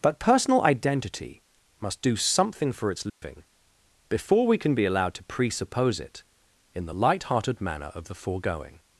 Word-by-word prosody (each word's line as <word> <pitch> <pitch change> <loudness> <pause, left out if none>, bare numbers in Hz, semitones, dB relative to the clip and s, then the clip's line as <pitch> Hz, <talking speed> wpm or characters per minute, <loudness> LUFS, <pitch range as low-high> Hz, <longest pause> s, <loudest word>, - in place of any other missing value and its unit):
But 150 0 +3
Personal 255 - +5
Identity 140 - 0 0.4
must - - -6
do 125 -3 +2
something 155 - +2
for 105 - -3
its 95 - -5
living - - -12 0.7
before 225 +5 +3
we 230 -1 +5
can 150 -7 +1
be 110 -6 +2
allowed 95 -1 0
to - - -11
presuppose 125 +2 -1
it - - -14 0.5
in 90 -1 -6
the 80 - -11
light 125 - +2
hearted 120 -1 -2
manner 75 -5 -6
of 85 -1 -12
the 100 - -12
foregoing. 90 -6 -6
120 Hz, 165 wpm, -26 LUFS, 95-150 Hz, 0.7 s, Personal